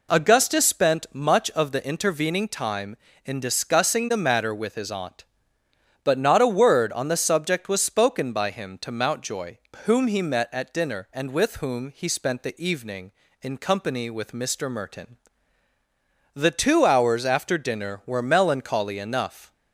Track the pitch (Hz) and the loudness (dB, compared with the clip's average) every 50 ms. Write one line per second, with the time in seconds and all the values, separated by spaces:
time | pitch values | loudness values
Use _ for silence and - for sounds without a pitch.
0 | _ _ 170 165 151 - 220 254 254 - - 311 - - - _ 190 160 160 165 | _ _ 0 2 6 6 6 6 6 2 0 2 2 0 2 _ 2 2 2 0
1 | - - - 135 147 151 170 220 - - - 156 156 139 131 135 - 135 151 - | -4 -12 -10 -2 2 4 4 4 2 -2 -2 -2 -2 0 -2 -6 -4 -4 -6 -2
2 | - 202 165 143 151 160 165 190 214 208 - - 135 110 104 101 101 101 110 _ | -2 -4 -2 0 -2 -2 -2 -4 -4 -6 -6 -6 -4 -4 -4 -4 -6 -8 -12 _
3 | _ _ _ _ _ - 135 135 123 123 117 - - _ 160 165 185 - - 226 | _ _ _ _ _ -8 -6 -4 -4 -2 -2 -4 0 _ 2 2 2 2 0 -2
4 | 233 233 233 220 175 135 120 113 107 110 107 104 110 101 - 117 101 98 107 95 | 0 0 -2 0 2 2 2 2 2 -2 -4 -4 -8 -8 -8 -8 -8 -8 -8 -8
5 | 92 90 _ - - _ _ _ _ _ _ _ _ _ _ _ _ _ _ _ | -10 -12 _ -20 -20 _ _ _ _ _ _ _ _ _ _ _ _ _ _ _
6 | _ 143 135 131 131 139 156 214 247 254 196 180 240 240 160 127 113 107 - 113 | _ 0 2 4 4 4 6 6 4 4 4 4 6 6 6 4 4 2 -2 -6
7 | 131 151 165 170 - - 165 156 151 185 180 180 _ - 196 190 - - _ 214 | -2 -2 -2 -2 0 2 0 0 2 0 -2 -2 _ -4 -2 -2 -2 0 _ 2
8 | 226 269 - - 147 127 110 107 104 101 92 120 101 95 95 - - 135 120 117 | 2 2 2 -2 -6 -4 -2 -4 -4 -4 -4 -8 -12 -12 -12 -12 -12 -10 -4 -2
9 | 123 143 156 127 - - 113 95 87 87 - _ _ _ - - - - 226 254 | -2 -2 -2 -4 -8 -10 -8 -8 -8 -12 -14 _ _ _ -20 -8 0 0 2 2
10 | 262 240 202 196 185 156 131 117 117 - - 127 127 _ - 165 170 143 113 95 | 2 0 0 -2 -2 0 0 -2 -2 -2 -6 -8 -8 _ -4 -4 -4 -4 -4 -8
11 | 95 _ _ 127 139 135 127 156 208 - - - 156 135 123 120 127 139 - - | -10 _ _ -10 -8 -4 0 0 0 0 -2 -8 -6 -6 -6 -6 -8 -10 -10 -8
12 | - 170 - - - 135 123 123 - 131 - - 160 180 175 139 117 107 98 95 | -6 -6 -6 -2 -2 -4 -4 -2 -6 -10 -8 -4 -4 -4 -4 -4 -6 -12 -12 -12
13 | 92 95 _ _ _ _ _ _ - 131 135 127 - - 196 196 - 160 131 123 | -12 -16 _ _ _ _ _ _ -10 -10 -8 -6 0 0 0 0 0 -6 -6 -4
14 | 120 117 113 110 104 - - 120 123 127 - - 151 135 123 110 98 90 - 101 | -6 -6 -6 -8 -8 -8 -6 -6 -4 -6 -4 -6 -6 -6 -6 -8 -8 -10 -12 -16
15 | 90 _ 120 _ _ _ _ _ _ _ _ _ _ _ _ _ _ _ _ _ | -16 _ -20 _ _ _ _ _ _ _ _ _ _ _ _ _ _ _ _ _
16 | _ _ _ _ _ _ _ 139 143 170 - - - 247 311 339 277 185 139 127 | _ _ _ _ _ _ _ 0 0 0 0 2 2 4 4 6 6 6 6 6
17 | 120 120 117 117 127 131 127 147 - - 185 160 131 131 113 107 101 101 101 98 | 4 4 2 0 0 0 0 0 0 -2 -4 -2 -2 -4 -4 -4 -6 -8 -10 -10
18 | _ - 127 123 120 127 156 185 196 170 143 131 - - 131 110 101 104 101 101 | _ -4 -4 -4 0 2 4 4 4 4 0 -2 -2 -2 -2 -2 -2 -2 -4 -8
19 | 101 110 123 127 107 92 - - - _ _ _ _ _ | -6 -4 -4 -4 -4 -4 -8 -16 -20 _ _ _ _ _